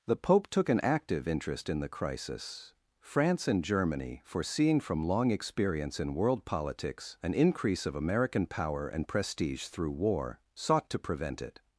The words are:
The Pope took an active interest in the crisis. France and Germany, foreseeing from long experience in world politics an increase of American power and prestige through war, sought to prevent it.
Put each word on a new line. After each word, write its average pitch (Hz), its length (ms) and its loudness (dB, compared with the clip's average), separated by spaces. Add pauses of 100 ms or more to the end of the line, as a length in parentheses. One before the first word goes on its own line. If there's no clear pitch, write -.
The 117 80 4
Pope 196 340 6
took 190 180 2
an 117 120 4
active 107 480 0
interest 78 420 -2
in 78 100 0
the 71 100 -4
crisis. - 840 -6 (260)
France - 480 0
and 101 160 2
Germany, 76 600 0
foreseeing 151 560 2
from 80 240 -2
long 107 260 2
experience 90 720 -2
in 71 160 -2
world 110 300 0
politics - 760 -6
an 82 120 -2
increase 127 520 2
of 71 100 -2
American 98 500 0
power 73 420 -4
and 78 220 -4
prestige 82 580 -2
through 80 240 -4
war, 73 480 -2 (140)
sought - 380 0
to 104 80 -4
prevent 73 420 -4
it. - 180 -12 (180)